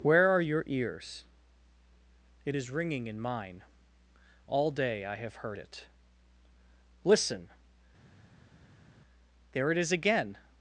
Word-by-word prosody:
where 170 Hz, +5 st, +8 dB
are 185 Hz, -1 st, +6 dB
your 160 Hz, -1 st, 0 dB
ears? 60 Hz, -, -5 dB, 1.2 s
It 140 Hz, 0 st, -2 dB
is 130 Hz, -3 st, -4 dB
ringing 150 Hz, -6 st, -3 dB
in 110 Hz, -1 st, -9 dB
mine. 110 Hz, -6 st, -6 dB, 0.8 s
All 145 Hz, +3 st, +2 dB
day 125 Hz, -8 st, -2 dB
I 100 Hz, +1 st, -6 dB
have 115 Hz, -1 st, -10 dB
heard -, -, -9 dB
it. -, -, -15 dB, 1.2 s
Listen! -, -, +4 dB, 2.1 s
there 140 Hz, +4 st, +1 dB
it 165 Hz, -, +3 dB
is 175 Hz, 0 st, +1 dB
again!" 185 Hz, -, +2 dB
135 Hz, 115 wpm, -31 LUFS, 110-160 Hz, 2.1 s, where